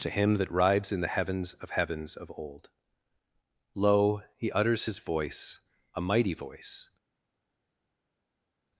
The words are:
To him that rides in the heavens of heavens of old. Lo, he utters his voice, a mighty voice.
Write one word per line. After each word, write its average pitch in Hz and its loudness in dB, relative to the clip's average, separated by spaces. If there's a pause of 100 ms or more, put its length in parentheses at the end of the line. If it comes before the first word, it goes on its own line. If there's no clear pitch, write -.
To 82 -4
him 104 2
that 95 0
rides 95 4
in 90 -2
the 87 -2
heavens 92 -2
of - -12
heavens 80 -4
of 82 -14
old. 71 -12 (1040)
Lo, 101 4 (160)
he 113 -2
utters 110 2
his - -4
voice, 78 -4 (360)
a 92 -4
mighty 98 0
voice. - -12 (1900)